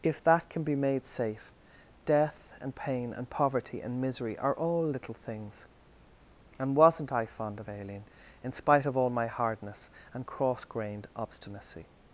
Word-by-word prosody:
If 160 -2 0
that 165 +1 +6
can 165 - -4
be 150 -2 +1
made 135 -2 +1
safe, 110 -5 -1 0.5
death 150 0 +2
and 135 0 -8
pain 125 -4 -3
and 125 +2 -8
poverty 135 -4 0
and 125 0 -4
misery 120 -4 -2
are 140 +1 0
all 165 +1 +1
little 135 -7 -3
things. 110 -2 -10 0.9
And 135 +1 -1
wasn't 160 -3 +7
I 115 -2 +1
fond 110 -1 -8
of 110 - -11
Aileen, 100 0 -10 0.4
in 130 +1 -6
spite 145 -1 +6
of 140 -2 -1
all 130 -1 +4
my 115 -1 0
hardness 110 -5 -3 0.2
and 125 0 -7
cross 130 -2 -1
grained 105 -2 -7
obstinacy? 100 -5 -8
125 Hz, 165 wpm, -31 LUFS, 110-140 Hz, 0.9 s, wasn't